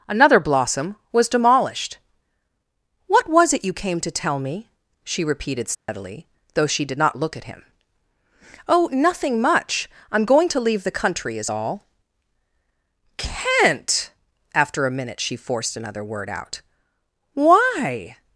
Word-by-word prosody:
Another 265 +4 +7
blossom 140 - -1 0.2
was 235 0 +3
demolished. 245 +1 +2 1.1
"What 440 -1 +4
was 335 -1 +6
it 265 - -3
you 185 - -3
came 180 -4 -5
to 170 0 -4
tell 150 -3 -3
me?" 165 +12 -9 0.3
she 180 - -3
repeated 140 -6 -5
steadily, 105 - -9 0.3
though 150 - +2
she 150 +1 -1
did 135 +1 -8
not 155 0 +2
look 160 0 -5
at - - -14
him. - - -17 1.0
"Oh, 340 0 +3
nothing 310 -4 +1
much. 330 +6 +1 0.2
I'm 215 +1 +1
going 300 +9 +5
to 270 -5 -1
leave 225 -4 -1
the 190 -1 -4
country, 170 - -3
is 105 0 -5
all." 110 - -6 1.3
"Kent!" - - +1 0.4
After 145 -2 +1
a 130 0 -4
minute 130 -3 -8
she 125 - -3
forced 120 -2 -5
another 105 -2 -10
word 105 -2 -9
out. - - -9 0.7
"Why?" 370 - +3
180 Hz, 140 wpm, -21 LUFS, -, 1.3 s, Another